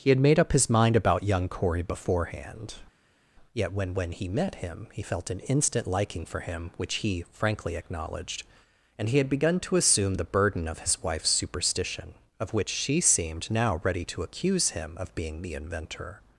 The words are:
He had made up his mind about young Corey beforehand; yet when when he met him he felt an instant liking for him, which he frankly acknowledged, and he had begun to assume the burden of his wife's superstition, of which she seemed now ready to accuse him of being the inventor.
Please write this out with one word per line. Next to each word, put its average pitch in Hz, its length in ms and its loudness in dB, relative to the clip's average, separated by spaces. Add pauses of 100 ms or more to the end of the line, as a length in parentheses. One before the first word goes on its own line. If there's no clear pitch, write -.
He - 80 4
had 131 100 8
made 147 200 8
up 165 120 4
his 139 160 6
mind 113 280 6
about 95 260 4
young 92 260 2
Corey 87 360 0
beforehand; 85 880 -4 (800)
yet 92 180 -2
when 95 220 -2
when 90 180 0
he 92 160 -6
met 135 280 -2
him - 360 -10
he 107 120 -8
felt - 260 -6
an 90 120 -4
instant 131 440 2
liking 92 400 -2
for - 140 -8
him, 85 360 -8
which - 300 -4
he 90 180 -2 (100)
frankly 104 420 -2
acknowledged, 82 680 -8 (540)
and 110 120 -2
he 139 80 2
had 135 100 2
begun 156 320 2
to - 160 -2
assume 98 380 2
the 90 180 -4
burden 98 340 2
of 80 140 -6
his - 240 -4
wife's 80 240 -2
superstition, - 840 -2 (260)
of 110 140 -4
which 101 160 0
she 156 320 0
seemed 82 500 0
now 110 320 2
ready 90 220 0
to - 180 -6
accuse 180 460 0
him 82 300 -8
of 92 160 -8
being 80 260 -6
the 87 140 -6
inventor. 80 640 -10 (180)